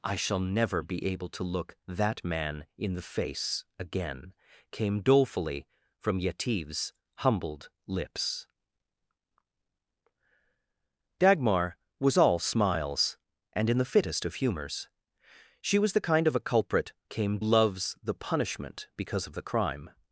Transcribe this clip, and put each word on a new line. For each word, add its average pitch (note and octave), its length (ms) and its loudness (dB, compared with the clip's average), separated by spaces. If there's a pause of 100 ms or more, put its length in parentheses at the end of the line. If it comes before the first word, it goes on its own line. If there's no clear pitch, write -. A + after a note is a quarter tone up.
"I G2+ 120 -2
shall F#2+ 240 -2
never F#2+ 420 0
be F2 240 -6
able F2+ 240 -4
to - 140 -8
look F2+ 340 -4 (100)
that G#2 360 -2
man D#2 420 -4 (120)
in F#2+ 160 -2
the F2 100 -6
face - 640 -6 (120)
again," E2+ 560 -8 (380)
came G#2 300 -2
dolefully F2+ 680 2 (320)
from F#2+ 200 -2
Yetive's F2 720 -4 (260)
humbled E2 520 -2 (160)
lips. - 640 -6 (2750)
Dagmar A#2 580 4 (220)
was C3+ 180 4
all A#2 220 6
smiles E2+ 760 0 (360)
and A2 160 0
in A#2+ 80 2
the B2+ 140 0
fittest - 340 2
of E2+ 100 -4
humors. E2 520 -4 (760)
She - 160 0
was G#3 160 2
the - 80 2
kind D#3+ 240 2
of C#3+ 100 4
a B2 40 2
culprit - 540 0 (160)
came G#2 320 0
loves G#2+ 600 2
the G2+ 120 -4
punishment - 840 -4
because F#2+ 320 -4
of D2 60 -16
the F2+ 80 -8
crime. D#2 500 -2 (200)